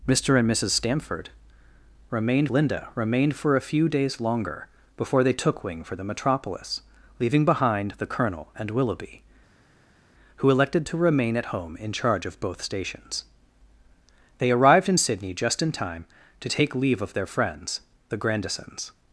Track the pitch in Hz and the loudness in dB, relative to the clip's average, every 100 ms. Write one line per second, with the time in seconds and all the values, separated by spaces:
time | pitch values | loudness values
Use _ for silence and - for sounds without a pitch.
0 | - 131 - 135 113 110 101 - 113 147 | 2 0 4 4 4 2 0 -2 -2 -4
1 | - 85 - - - - - - - - | -4 -10 -10 -20 -20 -20 -20 -20 -20 -20
2 | - 117 110 131 147 123 147 98 - - | -6 -2 2 2 2 2 2 0 -6 -4
3 | 110 123 143 135 151 135 - 151 160 147 | 0 2 0 0 2 2 2 0 2 2
4 | 135 - 113 117 92 71 - _ _ - | -2 -2 -2 0 -2 -8 -14 _ _ -8
5 | 120 135 127 127 156 - 101 80 78 92 | 0 4 4 4 0 -2 -8 -10 -10 -8
6 | 98 104 135 131 - 90 - - - - | -6 -2 0 0 -2 -10 -8 -12 -12 -20
7 | - - 117 147 151 151 127 104 101 - | -20 -4 2 4 4 4 2 0 -4 -6
8 | 107 - 117 82 76 - 107 113 123 85 | -6 -2 -2 -2 -12 -8 -4 -2 -2 -2
9 | - - _ - _ _ _ _ _ _ | -10 -18 _ -20 _ _ _ _ _ _
10 | _ _ _ - 135 135 139 175 151 165 | _ _ _ 0 4 4 4 0 -2 0
11 | 175 143 117 117 - 101 82 85 107 104 | 2 2 2 -2 -4 -8 -8 -10 -8 -2
12 | 123 95 90 - 95 87 - 98 90 - | 0 0 -4 -6 -6 -6 -6 -6 -6 -10
13 | - - - _ _ _ - _ - _ | -10 -10 -10 _ _ _ -20 _ -20 _
14 | _ _ _ _ 123 123 135 170 185 180 | _ _ _ _ 2 6 8 8 6 0
15 | - 101 95 90 117 - 160 - 95 82 | 0 -2 -6 -4 -2 0 -2 -2 -6 -8
16 | 82 - - _ 123 - 147 127 135 107 | -14 -20 -20 _ -6 0 0 2 0 0
17 | 101 107 95 - 104 73 - - _ _ | -2 -4 -4 -2 -2 -4 -10 -10 _ _
18 | _ 110 113 110 92 - - - - _ | _ -4 -2 -2 -4 -8 -10 -14 -14 _
19 | _ | _